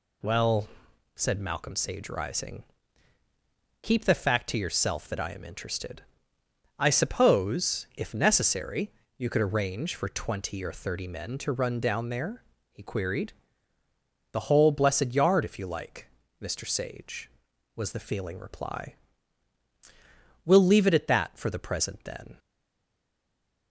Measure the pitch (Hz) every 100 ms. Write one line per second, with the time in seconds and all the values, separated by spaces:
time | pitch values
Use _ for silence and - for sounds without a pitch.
0 | _ _ 104 113 113 110 107 - - _
1 | _ - - 101 92 85 - 98 - 92
2 | 101 - 78 - - 101 - _ _ _
3 | _ _ _ _ _ _ _ _ - 226
4 | - 170 - 123 - 117 90 - - 80
5 | - - 82 - - - - - - -
6 | - _ _ _ _ _ _ - 143 -
7 | - - 247 113 95 143 - - - -
8 | - 107 175 214 - 92 - 113 208 _
9 | _ _ 123 - 101 104 95 95 165 -
10 | - - - 101 - 98 90 - 101 90
11 | 90 82 92 135 - 127 123 120 117 107
12 | 120 120 165 240 _ _ _ - - 113
13 | 92 101 220 - _ _ _ _ _ _
14 | _ _ _ 110 - 147 151 143 139 -
15 | 131 131 151 190 - - 92 82 - -
16 | - _ _ _ 101 - - - - -
17 | - - - _ _ _ _ - 104 107
18 | - 101 92 92 101 - - 50 - -
19 | _ _ _ _ _ _ _ _ - -
20 | - - _ _ - 190 185 214 196 160
21 | - 117 - - 113 98 - 85 - -
22 | - - - - _ _ _ _ _ _
23 | _ _ _ _ _ _ _